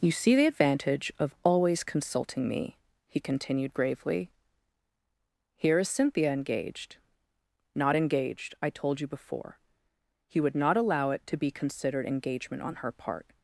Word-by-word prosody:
"You 170 - +6
see 230 +8 +5
the 285 +3 +8
advantage 140 - +2
of 145 -2 -1
always 175 -1 +5
consulting 150 -2 -2
me," - - -4 0.3
he - - -2
continued 135 0 -2
gravely. 90 -10 -2 1.2
"Here 160 0 +4
is 185 +1 +2
Cynthia 270 - +2
engaged" 135 0 -5 0.8
"Not 140 +1 +3
engaged, 150 -4 0
I 145 - +1
told 140 0 -3
you 145 - -3
before. 140 0 -10 0.7
He 165 - -1
would 145 -1 +1
not 145 +9 +4
allow 175 -12 +2
it 135 - -3
to 165 - -3
be 145 -2 -1
considered 135 -2 -3
engagement 130 -2 -4
on - - -6
her - - -5
part." - - -9
145 Hz, 145 wpm, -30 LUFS, 135-165 Hz, 1.2 s, the